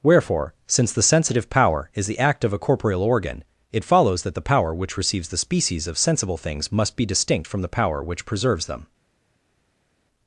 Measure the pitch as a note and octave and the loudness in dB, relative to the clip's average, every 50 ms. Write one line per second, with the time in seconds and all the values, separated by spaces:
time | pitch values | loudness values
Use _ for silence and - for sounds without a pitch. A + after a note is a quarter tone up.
0 | - C#3+ F3 D#3+ - - F#2+ D#2+ C#2 C#2+ _ _ _ - - - B2 A2 - A#2+ | 6 6 6 6 4 2 -2 -2 -2 -6 _ _ _ -2 0 2 2 0 2 0
1 | - - D#3 D#3+ D#3 - A#2+ B2 - _ - C3+ B2 F#2+ D#2 D2 C2+ - _ G#2+ | 2 4 4 2 2 2 -2 -2 -2 _ 2 4 4 4 4 0 -4 -6 _ -6
2 | F#2+ G#2 A2 - B2+ D3 C#3 _ - A2 G2+ G2+ - - C#3 - - A2 F#2+ F2+ | -4 -4 -2 0 0 0 2 _ -2 -2 -2 -2 0 0 0 2 2 0 0 2
3 | G2 A2+ B2 A2+ E2 C#2+ A#1+ B1+ - _ _ _ _ _ - A2 - - F3 F#3 | 2 2 2 0 0 -4 -8 -10 -16 _ _ _ _ _ -4 -4 2 4 4 6
4 | D#3 G#2 F#2 F2+ - G2 E2+ F2+ - - C#3+ C3 F2+ D#2+ D#2+ F2 F#2+ F2+ - G2+ | 6 4 2 0 -4 -6 -6 -6 -2 2 2 2 2 0 -2 -4 -4 -4 -4 -4
5 | F#2 - - F#2+ E2 - - F2 - _ F3 F3+ - - F2+ D#2+ D#2+ F2 D#2+ - | -2 -2 -2 -4 -4 -4 -6 -6 -4 _ -2 -2 0 -2 -4 -4 -6 -6 -4 -2
6 | - E3 D#3+ - - F#2+ F2 D#2 - E2 D2+ D2 D2 - G2+ G#2 G#2+ - _ - | 0 0 0 0 0 -4 -4 -4 -4 -6 -6 -6 -6 -2 0 0 0 0 _ -4
7 | A#2+ F#2+ F#2+ - - - D#3+ F#2 D#2+ - - G2 F#2 F2 - B2 A2+ F2+ D2+ C#2+ | -2 0 0 -2 0 0 0 -2 -2 -6 -6 -6 -4 -4 -2 -2 -2 0 -2 -4
8 | C#2 D#2+ F2 - - - A2+ F#2+ A2 C3 G#2+ E2 - - C#2 A#1 - _ _ _ | -4 -6 -8 -8 -6 -6 -6 -2 0 0 0 -2 -4 -8 -8 -10 -12 _ _ _
9 | _ _ _ _ _ _ _ _ _ _ _ _ _ _ _ _ _ _ _ _ | _ _ _ _ _ _ _ _ _ _ _ _ _ _ _ _ _ _ _ _
10 | _ _ _ _ _ | _ _ _ _ _